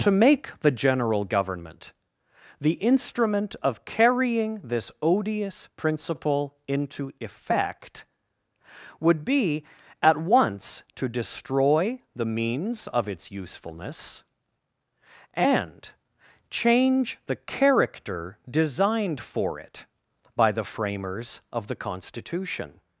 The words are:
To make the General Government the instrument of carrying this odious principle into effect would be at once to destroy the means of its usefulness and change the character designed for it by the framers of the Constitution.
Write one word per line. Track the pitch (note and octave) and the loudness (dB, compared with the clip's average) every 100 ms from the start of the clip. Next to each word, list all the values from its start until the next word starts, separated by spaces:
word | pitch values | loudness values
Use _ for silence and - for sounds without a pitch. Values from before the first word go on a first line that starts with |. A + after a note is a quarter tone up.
To | G3+ | 4
make | G3 A#3 D4+ - - | 6 6 4 -2 0
the | D3 | 0
General | A#2+ C3+ C3 A#2 G#2+ | 4 2 2 2 0
Government | G2 G#2 F#2+ F2+ E2 D#2+ - _ _ _ _ _ - _ | 2 0 0 -4 -8 -16 -20 _ _ _ _ _ -20 _
the | D3 | -2
instrument | E3+ A3 C4 - - A3 G3+ G#3 - | 2 2 2 2 0 0 0 -4 -2
of | C#3 - | -2 -2
carrying | - - A#3 B3 B3+ A#3 A3 A3 | -8 4 4 4 0 0 -2 -6
this | C#3 A#2+ - - | -2 -2 -2 -2
odious | D#3+ G3 G3+ G#3+ G3 - - | 2 2 0 -4 -4 -8 -20
principle | - D#3+ D#3 - D3 D#3 C#3+ C#3+ _ - | -2 0 0 -4 -4 0 0 -2 _ -4
into | C#3 C#3+ - C#3 - | -2 -2 -6 -8 -8
effect | G#2+ - - A3 F2 - - - - _ _ _ _ _ _ - - - | -12 -12 -2 0 0 -6 -18 -20 -20 _ _ _ _ _ _ -20 -20 0
would | E3 D#3+ | 2 2
be | D#3 C#4+ F#3+ D3+ - - - - | 0 0 0 -2 -8 -20 -20 2
at | D#3 D#3 | 2 4
once | E3 B3 D#3 G2+ - - _ | 4 4 4 -2 -10 -16 _
to | - B2+ | -6 -2
destroy | A#2 A2+ - - C3+ C3+ D#3 G3 B3+ _ | -2 -4 -8 -2 2 4 2 0 -6 _
the | A#2+ | -4
means | A2+ A2 A2+ B2 G3+ A#3 - | -2 0 0 -2 -4 -6 -2
of | A#2+ G#2+ | -2 -2
its | F#2 - | -8 -8
usefulness | G2 F2+ - E2+ E2 G2 D#3+ - - _ _ _ _ _ _ _ _ _ - - | -10 -10 -12 -12 -10 -10 -10 -12 -14 _ _ _ _ _ _ _ _ _ -20 -12
and | - C#4 A#3 E2 D#2+ - _ _ _ _ _ _ | -2 2 2 -2 -12 -20 _ _ _ _ _ _
change | - A#3 A#3+ C4 C4 B3 - - | -2 2 4 4 2 0 -6 -6
the | |
character | C3 - - C#4 B3+ B2+ - - F2 E2+ - - | -6 -6 2 4 4 2 -2 -8 -6 -8 -12 -2
designed | C3+ D#3 B2+ G3 A3+ G3+ C#3 | 0 0 2 2 2 -2 -4
for | - A#2+ F#2+ D2+ | -4 -2 -2 -4
it | D#2+ - - _ _ _ _ | -12 -18 -20 _ _ _ _
by | - A2+ | 2 2
the | G#2+ | 2
framers | G2+ - G2+ G2+ F#2+ F#2+ A#2 - _ | -6 -4 -4 -2 -6 -8 -10 -14 _
of | A#2+ G#2 | -6 -6
the | |
Constitution. | G#2 A2 F#2 - - - F3 F#3+ - D2 D2 _ _ | -6 -6 -8 -10 -12 -8 -8 -6 -8 -8 -12 _ _